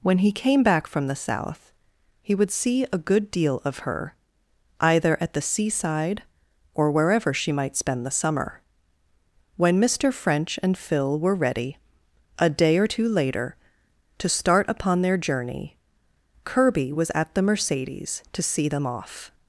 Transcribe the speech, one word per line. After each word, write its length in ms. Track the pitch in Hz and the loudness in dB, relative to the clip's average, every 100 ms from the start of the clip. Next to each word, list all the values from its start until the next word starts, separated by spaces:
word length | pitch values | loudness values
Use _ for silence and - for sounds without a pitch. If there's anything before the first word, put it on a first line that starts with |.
When 160 | 190 185 | 2 4
he 120 | 208 | 4
came 320 | 202 262 277 | 2 2 4
back 240 | 226 165 - | 4 2 0
from 180 | 151 | -4
the 100 | 135 | -2
South, 560 | 135 - 113 - - _ _ _ _ _ _ | -4 -4 -4 -6 -10 _ _ _ _ _ _
he 100 | - | -4
would 160 | 202 202 | 0 0
see 380 | - 247 254 254 | 0 -2 -2 -2
a 60 | 185 | -4
good 320 | 151 202 208 | 0 0 0
deal 320 | 175 151 127 | -2 0 0
of 160 | 143 - | -4 -6
her, 360 | - - - _ _ _ _ _ _ _ | -6 -6 -8 _ _ _ _ _ _ _
either 360 | 160 165 165 156 | 2 4 2 0
at 120 | 170 | -2
the 100 | 143 | -4
seaside, 800 | - - 214 - 170 156 160 214 - _ _ _ _ | -2 -2 -2 -2 -2 -2 -2 -6 -10 _ _ _ _
or 160 | - 151 | 0 2
wherever 460 | 151 160 220 147 | 2 2 2 0
she 160 | 135 - | -2 -4
might 260 | 143 139 - | -2 -4 -4
spend 260 | - 127 | -4 -4
the 140 | 127 - | -4 -2
summer. 440 | 160 147 - - _ _ _ _ _ _ _ _ _ - | -2 -2 -4 -10 _ _ _ _ _ _ _ _ _ 0
When 220 | 175 185 | 2 4
Mister 320 | 240 - 277 | 2 2 -2
French 460 | - - 147 160 - | 0 0 0 -2 -2
and 120 | 185 | -2
Phil 440 | 185 - 147 139 151 | -2 -2 0 0 0
were 160 | 175 | 0
ready, 420 | 196 131 - 127 - _ _ _ _ _ - | 0 0 -2 -6 -10 _ _ _ _ _ 0
a 100 | 165 | 0
day 280 | 143 160 165 | 4 4 4
or 100 | 220 | 2
two 240 | - 226 | 0 0
later, 460 | 202 135 - 123 - _ _ _ _ _ _ | 0 0 -2 -6 -10 _ _ _ _ _ _
to 100 | 180 | -4
start 340 | - - 180 190 | 0 4 4 2
upon 320 | - 196 180 | -2 0 2
their 160 | 180 185 | 2 0
journey, 580 | 160 135 123 135 151 _ _ _ _ _ _ _ - | 0 -2 -4 -8 -10 _ _ _ _ _ _ _ -4
Kirby 480 | 247 262 185 131 | 4 4 4 -2
was 160 | 147 165 | -2 -2
at 240 | 151 160 | 0 -2
the 80 | - | 0
Mercedes 800 | 196 208 - 135 131 135 - - _ | 2 0 -2 -4 -4 -10 -10 -12 _
to 100 | - | -6
see 280 | 165 - 147 | -4 -2 -2
them 160 | 143 135 | 0 -2
off. 460 | 120 - - - _ | -6 -12 -18 -18 _